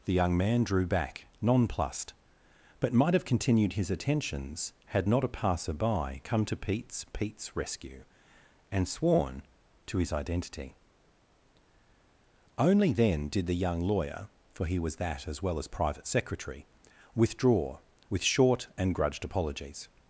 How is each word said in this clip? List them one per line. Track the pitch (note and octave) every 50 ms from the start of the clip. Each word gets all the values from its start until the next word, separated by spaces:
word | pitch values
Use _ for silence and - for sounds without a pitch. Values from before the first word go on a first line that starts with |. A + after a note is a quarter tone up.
| _
The | - F#2
young | F2+ F2 F2+ F2
man | F2+ F#2+ G#2 A#2 A#2+ A#2
drew | - G2 F#2 F#2
back, | F2 G2 F2 D2 - - - - - _ _
nonplussed, | G#2 A2+ B2+ B2+ A#2+ G2+ - - D#2+ B1 - - - - - _ _ _ _ _ _ _ _ _ _ - - _
but | - A#2+ A#2+
might | A2+ C#3 E3+ E3+
have | F#3 -
continued | - B2 A2 - - A#2 A2+ G#2+ F#2 -
his | G#2+ F#2 E2+
attentions | F#2+ E2 - C#3 D3 D3+ - - - C#2 C2+ C#2 D#2 - - - _ _ _
had | - - G2+ E2+ G2+
not | A2+ C3+ C3
a | A#2+
passer | - - - G2+ F2+ E2+ - -
by | D#2 D2 G#2+ A2+ A2 E2+ C#2+ C2+ C2+ C2+
come | _ - A#2+ A2 G#2+
to | - -
Pete's | - - - F#2+ A#2 - - - - - -
Pete's | - - - G#2 - - - - -
rescue | - C#2 - - - - C2+ C2+ C2 - _ _ _ _ _ - - - _ _ _ _ _
and | G2 F#2+ F#2 -
sworn | - - D#3+ E3+ E3+ - C#2+ C2 C2 C2+ - _ _ _ _ _ _ _ _
to | - - F#2
his | E2+ -
identity. | D#2+ D2 C#2 - E2+ F2+ F2 - - - C2+ C2 - _ _ _ _ _ _ _ _ _ _ _ _ _ _ _ _ _ _ _ _ _ _ _ _ _ _ _ _ _ _ _ _ _ _ _ _
Only | - B2+ E3+ G3+ G#3 G#3 E3+
then | A2 A#2+ A#2 G#2+ E2+ D2 D2 D2
did | - G2+ F2
the | F2 F2+
young | F2 F#2+ F2+ F2 E2+
lawyer | F2 F#2+ G#2+ F#2+ D#2 C#2+ D2+ E2 G2 - _ _ _ _
for | _ - F#2+
he | D#2+ F#2 F2+
was | E2 D#2+ -
that | - F2+ E2+ D#2+ - - -
as | D2+ -
well | G2 F#2 E2+ D2+
as | C2+ -
private | - - E2+ D2+ C#2+ - -
secretary | - - B2 - - F#2 - - - C2 B1+ - _ _ _ _ - _ - - - _
withdraw | G#2+ A#2 - - - - B2+ A#2 F#2 D2 C2 C2+ - _ _ _ _ _ _
with | G2+ F#2
short | - - - - C3 B2+ B2 A#2 - - -
and | - F#2+ F#2 E2
grudged | D#2+ D2+ D2 - - -
apologies. | D2+ - G2 E2+ D2+ C#2+ - C#2 C#2 C#2+ - - - _ _ _